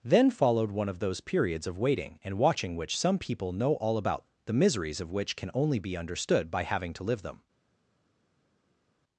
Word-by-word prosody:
Then 245 Hz, -, +7 dB
followed 115 Hz, -, +3 dB
one 105 Hz, 0 st, -2 dB
of 95 Hz, -, -6 dB
those 95 Hz, -1 st, -3 dB
periods 80 Hz, -1 st, -1 dB
of 90 Hz, -1 st, -6 dB
waiting 130 Hz, +5 st, 0 dB
and 95 Hz, 0 st, -6 dB
watching 90 Hz, -2 st, +3 dB
which 80 Hz, -2 st, -2 dB
some 185 Hz, +2 st, +2 dB
people 100 Hz, -, -5 dB
know 125 Hz, +12 st, +2 dB
all 110 Hz, -3 st, 0 dB
about; 105 Hz, -, -2 dB, 0.2 s
the -, -, -4 dB
miseries 75 Hz, -2 st, +3 dB
of 85 Hz, -2 st, -8 dB
which 100 Hz, +1 st, -2 dB
can 95 Hz, -, -8 dB
only 140 Hz, +1 st, +2 dB
be 95 Hz, -4 st, -5 dB
understood 85 Hz, -1 st, 0 dB
by 90 Hz, 0 st, -1 dB
having 90 Hz, 0 st, -3 dB
to -, -, -11 dB
live 120 Hz, -1 st, -1 dB
them. -, -, -12 dB
100 Hz, 190 wpm, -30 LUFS, 90-120 Hz, 0.2 s, Then